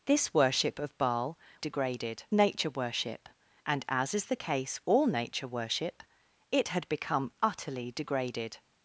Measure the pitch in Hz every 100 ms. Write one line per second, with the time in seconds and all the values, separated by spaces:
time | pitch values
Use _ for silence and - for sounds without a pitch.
0 | - 285 - 156 131 123 147 - 147 _
1 | 131 120 127 170 - - 151 143 131 123
2 | 117 113 - 208 208 - 156 131 123 -
3 | 117 - - _ _ _ - 143 - 131
4 | 135 208 - 170 - 139 135 - - 233
5 | 294 127 117 - 127 120 113 - 175 _
6 | - _ _ _ _ 277 - 175 - 151
7 | - 147 135 _ 220 - - 131 123 120
8 | 143 135 127 120 113 - _ _